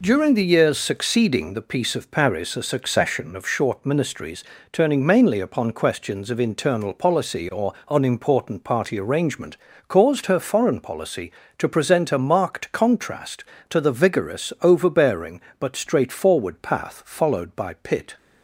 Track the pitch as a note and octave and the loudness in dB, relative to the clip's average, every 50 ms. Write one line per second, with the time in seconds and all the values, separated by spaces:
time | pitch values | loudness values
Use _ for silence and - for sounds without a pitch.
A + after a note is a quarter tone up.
0 | F3+ F#3 B3 D4 D#4 D4+ C4+ G#3 F#3+ F3 E3+ E3 D#3+ D#3 C3+ - - - C#3 - | 2 2 2 4 4 4 4 2 4 4 6 6 6 4 4 0 -2 -4 -4 -2
1 | - - - A#3 A3+ F#3+ B2+ F#2+ D#2 E2 G2 A2 - _ - C3 A2+ - - B2 | -2 0 2 4 4 4 2 0 -2 -4 -8 -10 -8 _ -4 -4 -4 -4 -4 -6
2 | - _ - D#3+ D3 C3 F#2 D#2 F2 - - B2+ - - - - - - - G2+ | -10 _ 0 2 2 2 2 0 -6 -6 -8 -8 -6 -6 -6 -6 -6 0 0 2
3 | F2 - - - - D#2+ F2+ F#2+ - - - - D3+ B2 A2+ - _ C3+ C#3+ D3 | 2 2 -2 -8 -8 -10 -14 -10 -6 -6 -2 0 0 -2 -2 -2 _ -2 0 0
4 | B2+ - - - - D#2 E2 - - - - - - _ - - E3 D#3 D3 C#3 | 0 -2 -6 -10 -10 -12 -12 -14 -16 -20 -20 -20 -20 _ -2 0 2 2 2 2
5 | C3 D#3 G3 B3 B3+ F#3 A#2 G2+ F#2 - - C#3 A#2 A2+ A2 - - C3+ A2 - | 2 4 6 6 6 4 4 0 -4 -4 -4 -2 -2 -2 -2 0 0 0 0 -2
6 | - - G#2 G2 G2 A2 B2 A#2 B2 A2+ G2+ - - D3+ B2+ A2 G#2 G2+ F#2 _ | -6 -8 -8 -6 -6 -6 -2 -2 -2 -2 -2 -2 -2 -2 -2 -2 -4 -6 -6 _
7 | - F3+ F3 D#3 - - - D#3+ - F2 F#2 G#2 G2+ F#2+ - - _ - D3 D3 | 0 0 2 0 -2 -4 -6 -8 -8 -6 -6 -4 -6 -6 -6 -8 _ -2 0 2
8 | C3+ B2+ B2 A2+ - - C#3 A#2+ - - A2 F2+ _ - C3 A#2 G2+ - A#2+ G2+ | 2 2 0 0 2 2 2 2 0 -4 -10 -10 _ -2 -2 -2 -2 -4 -6 -6
9 | F#2+ A2 C#3 E3 F3 D3 - - - D2+ - _ _ _ - - _ _ - F#3 | -4 -2 -2 0 0 -2 -4 -6 -14 -16 -16 _ _ _ -20 -20 _ _ 4 4
10 | G#3+ C#4 C#4+ - - - F#3 E3+ - - - G#3+ B3 G#3+ B2+ - - - F2 D#2 | 4 4 2 -2 -2 -2 -2 -2 -2 -2 0 2 2 2 -2 -2 -6 -10 -10 -10
11 | D#2+ - - - E2+ F2 _ - - _ _ - - D3 - E3 C#3+ C3+ F3+ F3 | -10 -10 -10 -10 -12 -12 _ -20 -20 _ _ -4 -4 0 0 0 2 4 2 2
12 | E3+ - D3 C3+ B2+ C#3 E3 F#3+ F#3 - - - - - - - A3 A#3+ B3 - | 2 0 -2 -2 2 2 2 2 2 -2 -4 -12 -12 -10 -2 0 2 2 2 0
13 | - - - - - - - - - - - - _ _ - E3+ C#3+ D3+ B2 A2+ | -2 -10 -12 -12 -12 -16 -16 -18 -18 -20 -20 -20 _ _ -2 0 0 0 2 4
14 | E3 G3 F3 - E2 D2+ F2 G2 - - - _ - F3 F3+ D#3 E3+ F3+ D3+ E3+ | 2 4 4 0 -4 -4 -8 -10 -10 -12 -6 _ 4 4 6 6 4 2 4 4
15 | D3+ B2+ G2+ E2 E2 D#2+ F2 - _ - _ _ D3+ C3 - - - - - D3 | 4 4 2 -2 -6 -12 -14 -16 _ -20 _ _ -8 -6 -6 -8 -6 -2 0 0
16 | B2 - - - - F#3+ F3+ C#3+ G#2 F2+ E2 _ - - D3 - - - - - | 0 0 -4 0 2 4 4 4 0 -4 -8 _ -4 -4 -2 -2 -4 -10 -16 -20
17 | _ - - - E3 D#3 B2 F2+ F2 F2 _ - G#2 F2+ E2 _ _ - D#3 - | _ -20 -4 -2 0 0 0 -2 -6 -8 _ -8 -8 -8 -10 _ _ -4 -4 -4
18 | - - - _ _ _ _ _ | -4 -12 -20 _ _ _ _ _